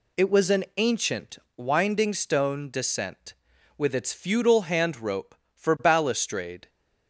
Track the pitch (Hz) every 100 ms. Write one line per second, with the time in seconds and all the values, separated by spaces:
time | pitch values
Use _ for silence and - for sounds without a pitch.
0 | _ - 185 202 180 196 - - 233 233
1 | - 113 - - _ - 123 151 202 208
2 | 214 190 - 147 139 143 143 131 123 -
3 | 95 - - - _ _ _ - 147 127
4 | - - 175 226 233 226 160 165 170 127
5 | 110 98 - _ _ _ - 160 170 165
6 | 147 110 - 101 87 90 - _ _ _